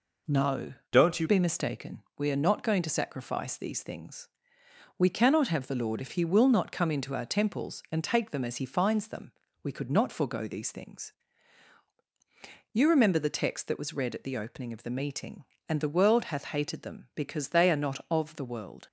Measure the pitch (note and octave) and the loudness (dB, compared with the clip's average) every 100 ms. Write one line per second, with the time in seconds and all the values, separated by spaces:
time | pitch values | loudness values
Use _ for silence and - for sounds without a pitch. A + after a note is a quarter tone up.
0 | _ _ - C#3+ C#3+ B2+ A2 C#3 _ B2 | _ _ -2 0 2 -2 -6 -12 _ 6
1 | E3 - D#3+ G3 F3 - B2 A2+ - - | 6 2 2 4 2 0 -4 -4 -10 -12
2 | _ - C#3+ C#3 D#3+ G#3+ - G3 D#3 - | _ -4 -2 2 2 2 2 0 0 -2
3 | - C3+ - C3 C#3 - - - - E2 | -4 -6 -4 -4 -4 -8 -8 -8 -8 -10
4 | D#2+ - - _ _ _ _ - - _ | -12 -16 -18 _ _ _ _ -20 -20 _
5 | F3+ - B3 D#4 C4+ D#3+ C3 C3 A2+ A2+ | 2 4 4 4 2 0 -2 -2 0 -2
6 | C3 - E3+ G3 C4+ A3+ - - E3 D3 | -4 -2 2 4 6 4 0 -2 0 0
7 | C3+ B2 A#2+ - G#3+ - - - _ D#3+ | -2 -4 -2 0 0 -2 -6 -10 _ -4
8 | - A#3 - C#3 A#2+ B2 C3 - G3 A3 | 0 -2 0 -4 -4 -4 -2 0 2 0
9 | - - - _ _ _ D3 - B2 D#3+ | -4 -12 -12 _ _ _ -10 -6 0 0
10 | B3+ - C3+ A#2 A2 G2 - - - - | 0 -2 -2 -2 -6 -6 -8 -10 -14 -16
11 | - _ _ _ _ _ _ _ _ _ | -18 _ _ _ _ _ _ _ _ _
12 | _ _ _ _ - - _ G#3 D4+ D#4+ | _ _ _ _ -20 -20 _ 2 6 6
13 | G#3+ E3 D3 - C#3+ - - D3+ D3 D3 | 6 4 0 0 -2 -2 -6 -4 -4 -2
14 | B2 - C3+ B2+ G#2+ - B2 A2+ A#2+ B2+ | -2 -4 -6 -6 -6 -8 -8 -8 -6 -4
15 | C#3+ - - - - _ - D#3 D3 D#3+ | -4 -6 -12 -14 -20 _ -4 -2 0 4
16 | G3+ A#3 - D3 - D3 D3 - G#2 E2 | 4 4 2 -6 -4 -4 -4 -6 -10 -12
17 | - - C#3+ D#3 C3+ E3+ F3+ D3+ D3 C3+ | -10 -6 -4 -4 2 4 4 2 -2 -4
18 | - D#3+ D3+ - B2+ A#2+ F#2 A#1 - | -2 -2 -2 -8 -8 -6 -8 -14 -18